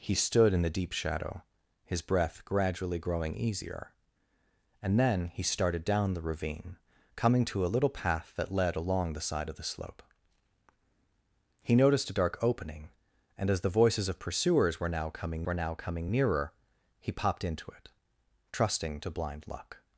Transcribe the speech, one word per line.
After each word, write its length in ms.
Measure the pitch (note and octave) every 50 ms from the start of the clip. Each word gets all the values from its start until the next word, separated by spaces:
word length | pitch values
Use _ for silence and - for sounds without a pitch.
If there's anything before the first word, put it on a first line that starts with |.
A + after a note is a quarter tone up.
| -
He 120 | - G2
stood 360 | - - - - A#2 A2+ G#2+
in 120 | F#2 F2 E2+
the 140 | E2 D#2+
deep 160 | F#2+ F2+ E2+ -
shadow, 500 | - - D#2+ D#2 D#2 - - - F2 _ _ _ _ _ _ _ _ _
his 160 | - F#2+ E2+
breath 400 | - - F#2+ F2+ E2 D2+ - - -
gradually 540 | - G2 G2+ F#2+ F#2 F2+ - F#2 F2+ F2
growing 380 | E2 D#2+ F2 E2+ E2 E2 D#2+ -
easier, 580 | A2+ A#2 A#2 G2+ - - E2+ - G1+ - - _ _ _ _ _ _ _ _ _ _ _ _ _ _ _ _ _ _
and 180 | - G2 G2 A#2
then 280 | C3 B2+ G#2+ F#2 F2
he 160 | E2 - - -
started 420 | - - - G2 F2+ E2+ E2+ E2
down 300 | - G2+ G#2 G#2 F#2+ F#2
the 120 | E2+ D#2+
ravine, 500 | E2 D#2+ D#2+ D#2+ D#2 D#2 - - F2 F2 _ _ _ _ _ _ _ _
coming 300 | - - A#2 B2 B2+ A#2
to 180 | - - G2 F2+
a 60 | F2
little 220 | G2 - C#3+ C3+
path 420 | - - - F2+ E2 D#2+ - - -
that 160 | - F2 F2
led 240 | F#2+ F#2+ F#2 F2 D#2+
along 380 | E2 E2 F2+ F#2+ F#2 F2+ E2+ D2+
the 80 | D2+
side 260 | - - - D2+ D2+
of 100 | - D#2
the 120 | - D#2+ -
slope. 320 | - - - - - - - _ _ _ _ _ _ _ _ _ _ _ _ _ _ _ _ _ _ _ _ _ _ _ _ _ _ _ _ _ _ _
He 140 | _ - A#2+
noticed 340 | B2 C3+ C#3 C#3+ C3 - -
a 40 | G2
dark 260 | G2 F2+ F2 - -
opening, 480 | - A#2+ A#2+ - - D#2+ D#2 D#2 D#2 - _ _ _ _ _ _ _ _ _
and 140 | - G2 F#2+
as 100 | G2 F2+
the 80 | - F#2+
voices 400 | F2 A2 A#2 A#2 - - G2 F#2
of 80 | F2
pursuers 600 | _ - F2+ - - - F3+ F3 D3 G2+ E2+ - -
were 100 | F2 E2+
now 220 | E2+ D#2+ D#2 D#2+
coming 360 | - - - E2 E2 D#2+ E2
were 100 | F2+ F2
now 220 | F2 E2 E2 D#2+
coming 340 | - - F2+ F2 E2+ E2+ E2+
nearer, 440 | G#2+ C3 C#3 A2+ E2 D2 C#2+ C#2 _ _ _ _ _ _ _ _ _ _
he 140 | - -
popped 320 | F#2+ - - G2+ F2+ - -
into 260 | F2 D#2+ - - - -
it, 140 | - _ - _ _ _ _ _ _ _ _ _ _ _ _
trusting 520 | - - A#2 G#2 - - - D#2 D2+ D2+
to 80 | - F2+
blind 340 | D#2+ F2 D#2+ D2 D2 D2+ -
luck. 380 | - C#2 - - _ - - _ _ _